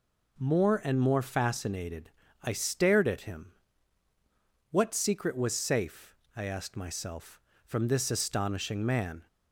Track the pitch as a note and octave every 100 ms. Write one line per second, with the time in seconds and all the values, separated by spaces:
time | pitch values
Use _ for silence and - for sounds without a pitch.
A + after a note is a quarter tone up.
0 | _ _ _ - C3 E3 G3+ G#3+ C#3+ C3
1 | B2+ C3+ B2+ C#3 A#2+ A#2+ G#2+ F#2+ F2 E2
2 | D#2+ _ _ _ - G2+ - - F3+ G#3
3 | D3+ F2+ - D#2+ F#2+ _ _ _ _ _
4 | _ _ _ _ _ _ _ E3 A3 -
5 | - G3+ E3+ B2+ A#2+ - - C3 E2+ -
6 | - _ _ - G2+ F#2+ - G#2 F2+ -
7 | F#2+ E2+ - - _ _ _ A#2+ A#2 C3
8 | B2+ A2+ - G#2 G2+ G2 - G#2 A2 B2+
9 | F2+ E2 _ _ _